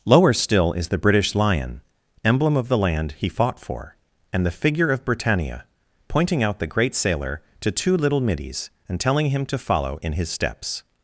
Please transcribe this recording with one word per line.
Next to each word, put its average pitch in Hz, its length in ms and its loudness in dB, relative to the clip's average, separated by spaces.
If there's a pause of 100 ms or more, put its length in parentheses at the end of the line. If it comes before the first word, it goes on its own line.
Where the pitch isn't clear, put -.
Lower 143 300 6
still 90 400 2
is 87 140 -4
the 98 100 -2
British 101 380 2
Lion, 80 460 0 (440)
emblem 139 320 2
of 123 120 -2
the 127 80 2
land 78 400 0
he 98 120 -4
fought - 300 -2
for, - 360 -12 (380)
and 92 100 0
the 87 60 2
figure 156 400 0
of 135 160 -2
Britannia, 92 600 -2 (420)
pointing 165 340 0
out 104 160 -2
the - 80 -4
great 113 300 -2
sailor 71 480 -4 (160)
to 107 120 0
two 185 240 0
little 147 240 0
middies, 73 520 -4 (180)
and 90 100 -4
telling 143 300 0
him 139 160 -2
to 135 140 -6
follow 73 420 -2
in 80 120 -4
his 80 180 -2
steps. - 520 -6 (220)